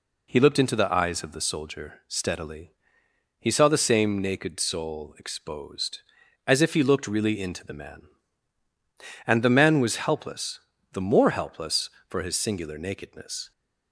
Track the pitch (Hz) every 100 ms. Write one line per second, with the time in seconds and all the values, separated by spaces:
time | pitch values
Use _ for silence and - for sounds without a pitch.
0 | _ _ _ 123 139 143 131 110 95 90
1 | 87 87 78 78 - 78 78 - 76 -
2 | _ - - 117 78 78 85 _ _ _
3 | _ _ _ _ 117 - 147 151 - 110
4 | 107 101 95 95 90 78 - 87 80 78
5 | 76 - - - - 76 73 73 - -
6 | _ _ _ _ - 135 160 165 135 139
7 | - 104 110 104 95 85 - 76 73 73
8 | - _ _ _ _ _ _ _ _ _
9 | - - - 113 123 123 156 156 117 -
10 | - 151 - - - - _ _ _ -
11 | 95 151 269 95 78 - 80 - - _
12 | _ 92 87 - - 98 78 76 90 98
13 | - - - - - _ _ _ _